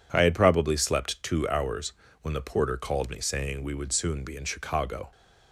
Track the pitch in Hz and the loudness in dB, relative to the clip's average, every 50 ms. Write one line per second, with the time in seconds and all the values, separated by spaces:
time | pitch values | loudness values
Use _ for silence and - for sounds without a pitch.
0 | _ - - 87 87 87 85 - 101 92 87 85 76 76 78 76 - - 80 69 | _ 0 4 4 4 6 6 8 8 8 8 6 2 2 0 0 0 0 0 -2
1 | 65 - - _ - - 87 78 71 - 69 76 69 65 57 52 - - - _ | 0 -4 -8 _ -4 -2 0 0 0 0 0 0 0 -2 -4 -6 -8 -10 -12 _
2 | - - - _ - 78 76 71 67 - - - 76 65 64 64 - - 73 69 | -20 -20 -20 _ -8 -6 -6 -6 -6 -2 0 0 0 0 -2 -6 -4 -4 -2 -2
3 | 69 62 53 - - - - 69 69 69 69 67 69 71 71 69 71 67 - - | -2 -4 -6 -6 -4 -4 -4 -2 -4 -4 -4 -4 -6 -6 -6 -6 -4 -2 -2 -2
4 | - 85 78 71 65 69 69 69 69 - - - - - - 76 71 65 58 - | 0 -2 -2 -4 -6 -8 -10 -8 -8 -8 -8 -8 -8 -2 -2 -2 -2 -2 -6 -8
5 | - - _ _ _ _ _ _ _ _ | -10 -12 _ _ _ _ _ _ _ _